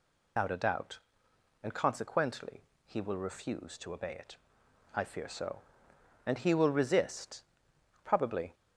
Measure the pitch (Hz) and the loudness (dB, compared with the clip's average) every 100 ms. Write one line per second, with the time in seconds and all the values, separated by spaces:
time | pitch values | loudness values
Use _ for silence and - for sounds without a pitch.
0 | _ _ _ 117 98 92 110 87 - - | _ _ _ 0 0 0 0 0 -6 -14
1 | _ _ _ _ _ _ 110 - 139 - | _ _ _ _ _ _ -8 0 0 0
2 | - - 143 - - - _ _ _ 113 | -2 0 0 -4 -12 -14 _ _ _ -4
3 | 98 95 95 - - 110 - - - 87 | -2 -2 -4 -6 -6 -6 -8 -12 -10 -6
4 | 92 - - - _ _ _ _ _ - | -6 -8 -14 -20 _ _ _ _ _ -4
5 | 92 - 76 - - - - - - - | -4 -6 -8 -6 -6 -6 -14 -20 -20 -20
6 | - _ - 123 180 165 156 139 127 180 | -20 _ -2 2 4 6 6 6 4 4
7 | - - - - _ _ _ _ _ _ | 4 -6 -12 -16 _ _ _ _ _ _
8 | - 196 127 101 87 - _ | 0 2 2 -2 -4 -12 _